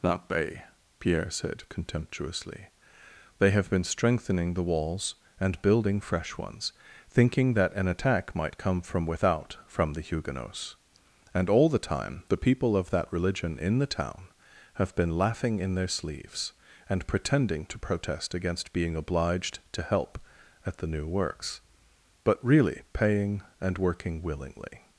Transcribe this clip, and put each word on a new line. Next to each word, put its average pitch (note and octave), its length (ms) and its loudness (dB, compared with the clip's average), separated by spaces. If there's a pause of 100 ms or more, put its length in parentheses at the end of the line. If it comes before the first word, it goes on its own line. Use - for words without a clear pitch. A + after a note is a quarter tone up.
"That F2 260 0
bay," - 360 -4 (360)
Pierre F2 300 0
said - 400 -8
contemptuously. - 960 -8 (720)
"They G2 120 6
have G2+ 180 4
been F#2 140 2
strengthening F#2 720 0
the F2+ 100 0
walls E2+ 520 -2 (240)
and F#2+ 220 0
building G#2 400 4
fresh - 360 -4
ones, - 360 -8 (360)
thinking B2+ 460 6
that F#2+ 180 4
an G2 140 0
attack F#2+ 480 0
might D#2 220 -4
come F#2 240 0
from F2 240 -2
without E2 520 0 (100)
from D#2 260 0
the D#2 80 -6
Huguenots; C#2 760 -8 (580)
and F2+ 160 2
all C3 200 6
the C3+ 100 2
time C2 500 -4
the - 80 2
people B2 400 2
of F2+ 140 0
that F2+ 200 0
religion F2 460 -2
in G2+ 220 2
the C#3+ 80 0
town C#2+ 400 -8 (480)
have - 200 -2
been E2+ 220 2
laughing A2 420 0
in F#2 160 -2
their F#2 120 0
sleeves, - 680 -8 (340)
and F#2+ 200 -2
pretending G2 580 0
to - 140 -14
protest - 540 -4
against F2 400 -4
being E2+ 220 0
obliged E2+ 640 -2 (120)
to - 100 -6
help - 380 -2 (460)
at F#2 120 -6
the - 100 -6
new D#2 200 -4
works, - 540 -4 (640)
but - 200 2
really B2 400 4 (100)
paying G2+ 480 2 (180)
and F#2 180 -2
working F2 440 -2
willingly. D2 600 -8 (180)